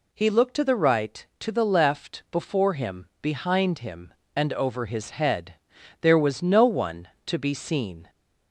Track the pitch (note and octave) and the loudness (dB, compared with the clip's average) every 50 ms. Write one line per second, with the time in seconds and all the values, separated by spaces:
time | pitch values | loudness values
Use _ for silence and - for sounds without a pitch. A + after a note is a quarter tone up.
0 | _ _ _ - G#3+ G#3+ G3+ A3+ C4 B3+ _ - D4 C4 B3+ G#3+ E3 C3+ A#2+ A2 | _ _ _ -2 0 2 4 2 2 2 _ -2 0 0 2 4 4 2 2 2
1 | A2 G#2+ _ - - _ _ _ - A3 G3 A#3 A3+ G#3 F#3+ F3 D#3 C#3+ D3 - | -2 -6 _ -18 -20 _ _ _ -8 -4 -2 -2 0 2 4 4 4 4 2 -2
2 | - - - - _ _ - E3+ - - - F#3+ G3 G3 F3 C#3 B2+ G2 F#2 F2+ | -10 -18 -18 -18 _ _ -4 -4 -4 -2 0 2 2 2 0 -2 -6 -6 -6 -10
3 | F#2+ _ _ _ - D3+ D3+ C3 - F3+ F#3 F#3+ F#3+ F#3 E3+ - B2 G#2+ E2 E2+ | -16 _ _ _ -4 -4 -4 -4 -2 0 0 2 2 0 -2 -4 -6 -10 -10 -12
4 | F2 E2+ _ _ _ _ _ D3 D3+ D3 C3+ - C3+ C3 A2+ B2 A#2+ F#2+ A#2 A2 | -16 -18 _ _ _ _ _ -2 -2 -2 -2 -2 -2 -2 -2 -4 -6 -4 -4 -6
5 | G#2+ - - - D#3 C#3 A2+ F2+ E2+ - - _ _ _ _ - - - - _ | -6 -8 -6 -2 0 0 0 -2 -6 -14 -20 _ _ _ _ -20 -20 -20 -16 _
6 | - E3 E3 D#3+ D3 C#3+ C3+ - F3 F3+ F#3+ G#3+ A#3+ B3+ G3 C#3 G2+ E2+ E2 E2+ | 4 4 6 6 4 2 0 0 0 4 6 6 6 4 2 -2 -4 -4 -6 -10
7 | F2 - _ _ _ - - D3 C3 C#3+ C#3+ - - - E3 C#3+ A#2 F#2+ E2+ E2 | -16 -18 _ _ _ -6 -6 -4 -2 -4 -4 -6 -6 -4 -4 -4 -4 -6 -10 -14
8 | E2+ - _ _ _ _ _ _ _ _ | -18 -20 _ _ _ _ _ _ _ _